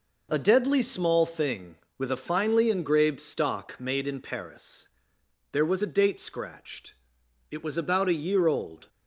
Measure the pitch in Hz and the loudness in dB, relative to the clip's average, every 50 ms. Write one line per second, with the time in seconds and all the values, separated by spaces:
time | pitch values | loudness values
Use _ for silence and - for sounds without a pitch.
0 | _ _ _ _ _ - 151 147 131 190 226 262 240 277 277 277 233 - - 180 | _ _ _ _ _ -4 -4 2 4 4 4 6 4 2 2 2 2 0 -2 0
1 | 180 165 165 165 165 165 - - 151 139 117 95 90 87 82 _ _ _ _ _ | 0 2 4 4 2 2 0 -2 -2 -2 -2 -4 -8 -16 -18 _ _ _ _ _
2 | 135 123 131 123 - - 170 185 208 220 220 226 233 233 208 185 156 135 151 151 | -4 -4 -4 -6 -2 -2 0 0 2 2 2 4 4 2 0 -2 0 2 4 4
3 | 151 156 143 127 - - - - 156 135 110 101 - - - - 127 127 135 139 | 4 2 0 -4 -6 -6 -2 -2 0 -2 -2 -4 -8 -12 -14 -8 -6 -4 -4 -2
4 | 135 143 139 135 - - 131 110 90 82 - - - - - - - _ _ _ | -2 -4 -6 -8 -8 -8 -8 -8 -8 -10 -14 -16 -16 -16 -16 -16 -18 _ _ _
5 | _ _ _ _ _ _ _ _ _ _ - 143 156 156 185 180 208 175 139 202 | _ _ _ _ _ _ _ _ _ _ 0 0 2 2 2 0 -2 0 2 2
6 | 202 202 185 - - - - 123 107 90 87 - _ - - - _ - _ _ | 2 4 2 -2 -6 -6 -6 -6 -8 -8 -10 -16 _ -16 -16 -16 _ -20 _ _
7 | _ _ _ _ _ _ _ _ _ _ - 156 156 156 131 165 151 165 180 190 | _ _ _ _ _ _ _ _ _ _ -12 -6 -6 -4 -4 -2 -2 0 0 0
8 | 196 185 170 151 147 180 202 190 175 160 147 123 98 82 80 - - _ _ _ | 2 2 0 0 0 0 2 4 4 4 2 2 -2 -6 -10 -16 -20 _ _ _
9 | _ | _